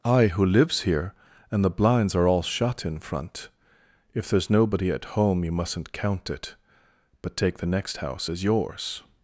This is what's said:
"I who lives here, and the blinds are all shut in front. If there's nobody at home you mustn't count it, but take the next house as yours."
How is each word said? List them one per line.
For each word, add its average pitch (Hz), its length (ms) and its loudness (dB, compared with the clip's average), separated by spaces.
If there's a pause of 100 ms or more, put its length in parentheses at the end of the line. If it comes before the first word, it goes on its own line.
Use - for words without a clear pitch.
"I 120 260 6
who 95 140 2
lives 107 380 4
here, 85 320 0 (380)
and 104 120 0
the 95 60 4
blinds 104 460 2
are 87 120 4
all 90 140 4
shut - 440 -4
in 78 140 -6
front. - 500 -10 (680)
If - 140 -6
there's 98 200 2
nobody 104 400 2
at - 240 -6
home 98 320 2
you 82 60 -4
mustn't 85 420 -6
count 101 380 -4
it, - 240 -10 (680)
but - 160 -8
take 92 220 0
the 87 80 -4
next 95 300 -4
house 69 340 -8
as 87 120 -6
yours." - 600 -2 (220)